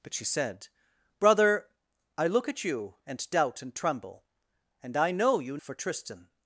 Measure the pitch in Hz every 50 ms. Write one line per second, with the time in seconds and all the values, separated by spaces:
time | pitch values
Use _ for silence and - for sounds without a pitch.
0 | - - - - - - - 156 139 113 92 98 - - _ _ _ _ _ _
1 | _ _ _ _ 202 208 220 196 214 208 208 196 - _ _ _ _ _ _ _
2 | _ _ _ - 156 170 196 247 - 302 277 - - 190 143 117 104 98 92 _
3 | _ - 131 123 - - - 170 151 127 - - 131 131 - - - 170 143 120
4 | 98 95 95 - _ _ _ _ _ _ _ _ _ _ _ _ - 123 120 143
5 | 156 175 180 180 220 262 262 185 127 127 139 151 - - 135 - - 190 160 -
6 | - - 107 90 90 _ _ _ _